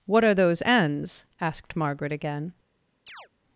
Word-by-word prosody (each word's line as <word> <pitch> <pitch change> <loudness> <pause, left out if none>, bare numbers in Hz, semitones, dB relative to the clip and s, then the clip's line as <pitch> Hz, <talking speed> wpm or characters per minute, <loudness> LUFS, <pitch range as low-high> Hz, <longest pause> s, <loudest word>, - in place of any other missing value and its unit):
"What 225 +3 +5
are 215 -2 +6
those 175 -4 +3
ends?" 180 -11 +2 0.2
asked 165 +2 -5
Margaret 145 -1 -3
again. 150 +3 -7
165 Hz, 120 wpm, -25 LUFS, 150-195 Hz, 0.2 s, are